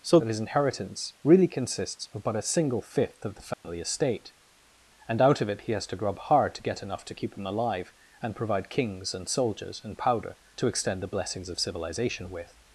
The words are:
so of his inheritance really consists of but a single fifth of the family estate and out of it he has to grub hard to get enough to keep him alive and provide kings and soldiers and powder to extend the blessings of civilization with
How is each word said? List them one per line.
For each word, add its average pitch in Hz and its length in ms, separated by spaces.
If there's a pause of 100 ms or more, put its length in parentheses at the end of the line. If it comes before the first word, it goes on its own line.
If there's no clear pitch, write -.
so - 180
of 117 80
his 110 100
inheritance 120 760 (100)
really 170 240
consists - 640
of 101 100
but 110 140
a 104 60
single 131 380
fifth - 440
of 101 100
the - 60
family 85 400
estate - 540 (760)
and 113 120
out 135 220
of 104 80
it 104 120
he 120 100
has 101 160
to - 80
grub 98 240
hard 127 360
to - 60
get 104 220
enough 98 220
to - 100
keep - 200
him 98 100
alive 101 460 (300)
and 113 140
provide 104 340
kings 101 460
and 92 120
soldiers 101 560
and 107 140
powder - 400 (200)
to 131 100
extend 95 340
the 98 60
blessings 92 420
of 85 100
civilization 90 680
with 85 260 (200)